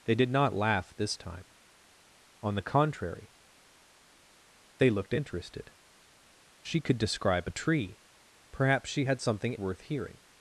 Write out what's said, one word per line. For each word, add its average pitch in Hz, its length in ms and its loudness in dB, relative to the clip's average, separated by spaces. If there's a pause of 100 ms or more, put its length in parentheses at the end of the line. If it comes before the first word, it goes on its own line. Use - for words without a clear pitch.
They 113 120 2
did 123 140 4
not 135 240 2
laugh 101 420 0
this 104 200 -2
time; 90 300 -12 (960)
on 104 120 0
the 98 60 0
contrary, 139 720 -2 (1400)
they 131 120 6
looked 101 240 0
interested. - 600 -6 (880)
She - 200 -2
could 123 160 2
describe 98 500 0
a 95 40 -6
tree, 131 500 -2 (500)
perhaps 135 380 2
she 143 160 -2
had 131 180 0
something 117 380 -2
worth 95 240 -4
hearing. - 400 -8 (180)